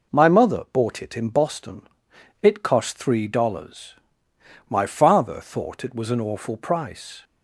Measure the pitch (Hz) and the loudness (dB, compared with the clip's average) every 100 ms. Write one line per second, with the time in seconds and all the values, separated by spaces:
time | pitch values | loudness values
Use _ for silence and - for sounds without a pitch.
0 | _ 143 160 185 240 101 - 131 113 - | _ 4 6 6 4 0 -4 -2 -2 -4
1 | - 123 113 127 151 - - 98 _ _ | -10 -6 -2 0 0 -4 -14 -18 _ _
2 | _ - _ _ 208 214 - 117 - - | _ -20 _ _ 2 2 0 0 0 -6
3 | - 117 107 120 117 87 76 - - _ | -2 -2 0 0 0 -2 -12 -20 -20 _
4 | _ _ _ _ _ - _ 101 98 - | _ _ _ _ _ -20 _ -4 -4 4
5 | 151 196 120 78 - 123 80 - - 117 | 6 6 0 -10 -10 -10 -10 -10 -10 -8
6 | 110 120 107 107 - 113 - 170 127 85 | -4 -4 -4 -6 -8 -10 -2 -4 -4 -14
7 | - - _ _ | -18 -20 _ _